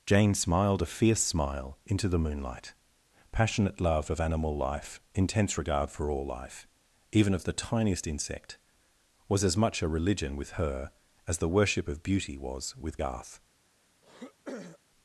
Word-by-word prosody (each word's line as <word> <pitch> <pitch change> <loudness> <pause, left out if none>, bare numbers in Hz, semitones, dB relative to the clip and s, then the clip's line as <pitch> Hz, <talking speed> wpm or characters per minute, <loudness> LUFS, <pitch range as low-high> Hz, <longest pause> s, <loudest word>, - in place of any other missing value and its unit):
Jane 100 0 +6
smiled 95 0 +3
a 85 - 0
fierce 110 +5 +4
smile 70 -9 -1
into 100 0 0
the 90 -1 +2
moonlight. 70 -5 -5 0.6
Passionate 105 -3 +2
love 80 -4 +1
of - - -2
animal 80 -2 -1
life, - - -4
intense 95 +2 +2
regard 70 0 0
for 75 -2 -4
all 70 -1 -2
life, 65 -1 -10 0.5
even 105 -2 +5
of 85 - -2
the - - -2
tiniest 105 -7 0
insect, 75 -2 -6 0.7
was 100 0 +3
as 90 -3 +4
much 110 0 +2
a 85 - +1
religion 80 -2 0
with 70 - -8
her 70 -2 -3 0.4
as 85 -2 0
the 85 - 0
worship 100 -3 +3
of 75 +3 -7
beauty 95 -7 -1
was 65 -1 -7
with 80 0 -9
Garth. 65 -6 -7
85 Hz, 150 wpm, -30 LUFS, 75-100 Hz, 0.7 s, Jane